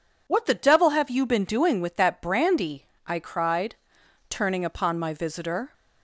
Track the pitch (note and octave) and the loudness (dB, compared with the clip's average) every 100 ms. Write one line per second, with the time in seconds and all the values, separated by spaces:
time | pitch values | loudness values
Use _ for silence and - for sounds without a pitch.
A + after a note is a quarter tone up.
0 | _ _ _ G4 - G#3+ C#4 D#4 E4+ D4+ | _ _ _ -2 0 2 4 6 6 2
1 | C#4+ B3 B3+ A3+ F#3+ A3 E4+ G#3 F3 - | 0 -2 0 0 0 0 2 2 -2 2
2 | G3+ - E3+ G3+ E4+ E4 E3 C#3 _ _ | 0 0 -2 0 2 0 -2 -8 _ _
3 | - F3 - F3 E3 E3+ G#3+ - _ _ | -8 -8 -6 -4 -2 -2 -4 -10 _ _
4 | _ _ _ - G3 F#3 E3+ - F3+ E3+ | _ _ _ -4 -2 -2 -4 -2 -2 -2
5 | E3 D#3 E3 E3 E3 F3 C4+ _ _ _ | -4 -4 -6 -6 -6 -6 -8 _ _ _